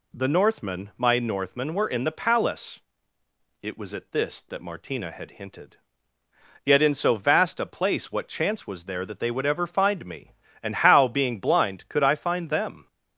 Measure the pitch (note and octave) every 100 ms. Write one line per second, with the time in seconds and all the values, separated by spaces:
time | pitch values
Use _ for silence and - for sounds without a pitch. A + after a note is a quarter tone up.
0 | _ A#2+ C3 E3 G#3 A3 G2 F2+ G2 -
1 | A#2+ A#2+ A#2 G2 F#2 - C#3 F3 G#3 A#2+
2 | C3+ - - A#3 C#3+ E2 - - _ _
3 | _ _ _ _ _ _ G#2+ - G2+ G2
4 | _ D#3 F#2+ - - F#2 E2+ E2 - C3
5 | F2 F2 E2 - G2 - D2 _ _ _
6 | _ _ _ _ _ - C#3+ C#3 D3+ C#3
7 | C#3 A2 A#2+ D#3 F3+ - G2+ - G3 D3
8 | - G#2 - - E3 G#3+ - F#2 E2+ F#2
9 | F#2+ G#2 A#2+ A#2+ C#3+ D3+ F3 - G3 G3
10 | F2+ D#2 - _ _ _ A2 - F3 D#3+
11 | B2+ B2+ C3 A2 B2+ E3+ A2 F#2+ - D3
12 | C#3 D3+ F3 F3+ E3 D#3 G#3+ E2 - _
13 | _